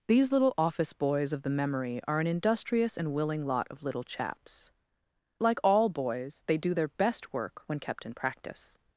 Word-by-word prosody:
These 260 +4 +6
little 265 -1 +5
office 165 0 +1
boys 145 0 0
of 145 -2 -4
the 140 - -2
memory 135 -3 -1
are 150 +1 +1
an 160 - +1
industrious 225 +6 +1
and 160 -3 -3
willing 155 0 -1
lot 130 -3 0
of 140 - -15
little 130 -3 -4
chaps, - - -8 0.7
like 230 0 +4
all 210 +3 +7
boys 135 -3 -5
they 160 - +3
do 180 +3 -1
their 160 -3 +1
best 200 +10 -1
work - - -6
when - - -4
kept - - -7
in - - -9
practice. - - -6
155 Hz, 185 wpm, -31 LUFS, 140-215 Hz, 0.7 s, all